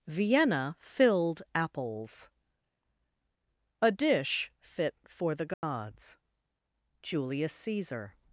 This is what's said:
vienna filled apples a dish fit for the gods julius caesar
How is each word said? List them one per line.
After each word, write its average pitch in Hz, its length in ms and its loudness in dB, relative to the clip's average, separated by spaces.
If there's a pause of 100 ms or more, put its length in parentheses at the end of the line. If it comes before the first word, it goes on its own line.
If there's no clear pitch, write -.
vienna 185 720 2
filled 175 640 2 (100)
apples 120 760 -4 (1500)
a 226 80 6
dish 202 680 0
fit - 460 -4
for 160 300 -4
the 160 100 -6
gods 123 720 -8 (880)
julius 143 480 -2
caesar 147 640 -6 (180)